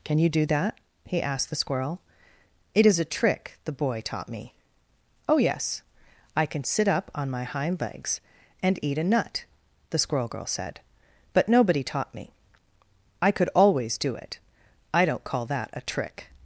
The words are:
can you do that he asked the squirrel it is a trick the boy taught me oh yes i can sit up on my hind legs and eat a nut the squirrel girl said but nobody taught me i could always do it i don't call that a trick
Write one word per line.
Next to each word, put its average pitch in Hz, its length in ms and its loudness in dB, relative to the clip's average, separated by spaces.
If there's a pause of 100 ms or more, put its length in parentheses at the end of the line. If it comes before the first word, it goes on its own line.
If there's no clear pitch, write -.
can 151 160 0
you 165 100 4
do 156 180 2
that 156 280 0 (300)
he 175 160 -2
asked - 280 -4
the - 60 -8
squirrel 139 460 -4 (720)
it 214 120 6
is 190 140 6
a 165 60 0
trick - 600 -2
the 156 60 -4
boy 127 300 -2
taught - 280 -8
me 110 240 -12 (720)
oh 311 100 4
yes - 440 0 (540)
i 156 100 2
can 143 180 -6
sit - 240 0
up 170 260 0
on 139 160 -4
my 123 140 -4
hind 151 380 -4
legs - 400 -6 (420)
and 185 180 2
eat 143 160 0
a 160 60 0
nut 202 420 0 (440)
the 160 100 0
squirrel 131 280 0
girl 98 180 -10
said - 340 -8 (540)
but - 160 4
nobody 190 340 4
taught - 320 -6
me - 180 -14 (880)
i 190 100 4
could 185 180 0
always 151 480 4
do 131 180 -2
it - 240 -14 (540)
i 175 120 4
don't 147 180 -2
call 120 240 -4
that 127 260 -4
a 123 80 -10
trick - 500 -8 (140)